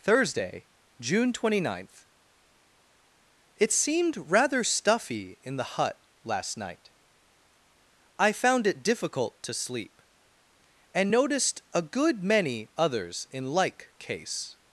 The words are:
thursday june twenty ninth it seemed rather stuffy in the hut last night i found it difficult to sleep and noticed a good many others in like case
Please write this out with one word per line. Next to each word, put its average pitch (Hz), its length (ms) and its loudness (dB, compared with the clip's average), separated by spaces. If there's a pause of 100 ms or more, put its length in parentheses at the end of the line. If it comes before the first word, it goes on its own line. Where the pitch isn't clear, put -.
thursday 143 600 0 (340)
june 202 320 0
twenty 208 380 0
ninth 95 380 -10 (1500)
it 220 160 2
seemed 330 460 2
rather 220 460 2
stuffy 110 800 0
in 135 140 -8
the 120 200 -6
hut 139 240 -2 (220)
last 104 340 -4
night 95 320 -10 (1300)
i 208 140 4
found 247 340 2
it 151 160 0
difficult 147 600 -2
to 120 100 -8
sleep - 480 -8 (920)
and 196 220 2
noticed 262 520 2 (100)
a 175 80 2
good 240 420 0
many 165 540 2
others 113 560 -2
in 131 180 -6
like 170 480 -2
case - 600 -10 (140)